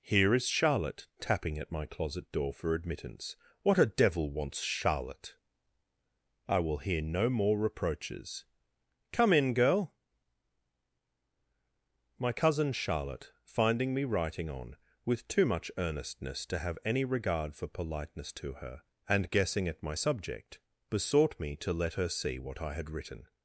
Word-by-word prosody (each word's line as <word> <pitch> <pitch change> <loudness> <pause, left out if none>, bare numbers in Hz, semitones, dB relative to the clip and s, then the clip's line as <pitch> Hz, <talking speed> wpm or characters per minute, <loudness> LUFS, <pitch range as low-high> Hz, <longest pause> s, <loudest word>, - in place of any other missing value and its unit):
Here 100 0 +6
is 125 0 +4
Charlotte - - +2
tapping 75 -3 -1
at - - -8
my 75 -2 -4
closet - - -6
door 70 - -1
for 80 -2 -1
admittance. 85 +1 -6 0.3
What - - +5
a - - +9
devil 80 -4 +3
wants 75 -2 -4
Charlotte? - - -1 1.1
I 100 - +4
will 80 -3 -1
hear 80 +2 -1
no 90 +9 +1
more 105 -4 +3
reproaches! 110 +1 -3 0.7
Come 230 -6 +6
in, 135 -5 +6
girl! 145 - +4 2.2
My 125 -1 0
cousin 155 -1 +3
Charlotte, 70 - -3
finding 115 +4 +2
me 135 +1 +1
writing 85 - -2
on 65 -1 -10 0.3
with 120 -1 -1
too - - +5
much - - -1
earnestness 80 -5 -4
to - - -3
have 85 0 -4
any 120 +5 +2
regard 85 - -1
for - - -7
politeness 80 -4 -7
to - - -8
her, - - -12 0.3
and 100 -2 +3
guessing 95 -1 +2
at 80 -1 -7
my 75 0 -4
subject, 125 - -3 0.3
besought 145 - +4
me 75 -2 -5
to 90 +3 -3
let 85 -1 -1
her 90 -3 -1
see 65 -6 -2
what 65 0 -10
I 75 -3 -5
had 80 -1 -7
written. 80 -1 -10
90 Hz, 150 wpm, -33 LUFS, 80-120 Hz, 2.2 s, a